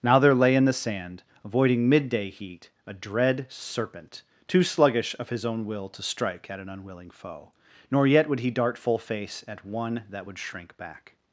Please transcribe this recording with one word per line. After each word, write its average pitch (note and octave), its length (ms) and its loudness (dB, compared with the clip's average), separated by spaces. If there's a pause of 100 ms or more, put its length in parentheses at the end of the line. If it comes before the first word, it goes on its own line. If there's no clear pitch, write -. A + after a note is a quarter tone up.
Now A#2+ 140 6
there C#3 160 8
lay B2+ 220 6
in C3+ 100 6
the C3+ 80 4
sand, F2+ 500 -8 (220)
avoiding A#2+ 420 2
midday A#2+ 440 2
heat, F2+ 380 -16 (180)
a G#2+ 60 -12
dread A#2+ 560 -2
serpent, - 760 -10 (240)
too F#3 160 4
sluggish C3 560 2
of A#2+ 100 -8
his A2+ 160 -6
own A2+ 200 -4
will G2+ 240 -8
to - 120 -16
strike - 480 -6
at G2 100 -8
an F#2+ 100 -12
unwilling F#2+ 420 -14
foe, D#2+ 380 -16 (420)
nor C#3 160 4
yet D3 200 6
would C#3 120 -2
he B2 100 -2
dart A#2+ 280 0
full A#2 200 0
face G#2 500 -8
at G#2 160 -14
one A2+ 460 -6
that G2 180 -12
would F#2+ 120 -16
shrink - 400 -14
back. - 380 -16 (180)